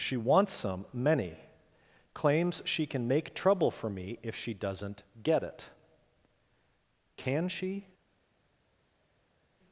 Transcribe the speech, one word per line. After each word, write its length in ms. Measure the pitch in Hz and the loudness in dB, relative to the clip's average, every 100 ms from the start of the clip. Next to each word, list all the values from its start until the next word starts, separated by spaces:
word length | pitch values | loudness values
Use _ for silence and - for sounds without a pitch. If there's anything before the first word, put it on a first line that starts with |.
She 160 | - 127 | -2 0
wants 340 | 113 165 202 | 6 6 6
some 360 | - 101 92 101 | 0 -4 -4 -6
many; 460 | 123 135 156 90 - - - _ _ _ _ _ | 0 2 2 0 -8 -20 -20 _ _ _ _ _
claims 480 | - 147 151 175 - | 0 2 4 2 -2
she 220 | - - 156 | -4 -2 -2
can 220 | 131 120 | -2 2
make 260 | 143 156 | 0 0
trouble 380 | - 190 196 143 | 0 2 4 2
for 180 | - 110 | 2 -6
me 300 | 95 92 117 | -4 -8 -8
if 140 | 113 - | -8 -6
she 180 | - | -6
doesn't 480 | 104 98 95 101 104 - 113 | -4 -4 -4 -8 -10 -18 -6
get 180 | 123 156 | 2 2
it." 300 | 87 - - - _ _ _ _ _ _ _ _ _ _ _ _ _ - | 0 -10 -18 -20 _ _ _ _ _ _ _ _ _ _ _ _ _ -8
"Can 320 | 127 143 180 | -2 -2 -2
she?" 400 | - 185 196 196 _ _ _ _ _ _ _ _ _ _ _ _ _ _ _ _ _ 180 | -4 -6 -8 -12 _ _ _ _ _ _ _ _ _ _ _ _ _ _ _ _ _ _